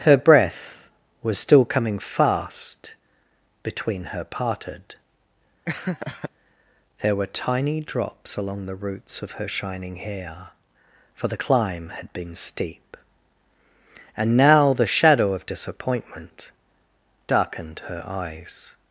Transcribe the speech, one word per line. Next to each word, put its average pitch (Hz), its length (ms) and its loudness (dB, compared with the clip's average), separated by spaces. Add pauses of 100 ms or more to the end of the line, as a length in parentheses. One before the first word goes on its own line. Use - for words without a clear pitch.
Her 143 140 8
breath - 720 4 (320)
was 110 160 0
still 139 260 6
coming 113 360 -2
fast - 960 -2 (640)
between 98 440 -6
her 87 180 -8
parted. 92 720 -6 (2000)
There 104 140 2
were 98 100 -2
tiny 139 560 -2
drops - 560 -6
along 98 260 -4
the 95 160 -8
roots 101 420 -6
of 104 100 -10
her 104 140 -8
shining 92 500 -8
hair, 90 560 -10 (600)
for - 140 -6
the 107 80 -4
climb 98 600 0
had - 180 -14
been 85 220 -10
steep, - 600 -8 (1200)
and 113 220 2
now 143 360 8
the 123 120 4
shadow 117 480 4
of 92 140 -6
disappointment - 1040 -8 (720)
darkened 87 640 -2
her 85 180 -8
eyes. 82 720 -10 (140)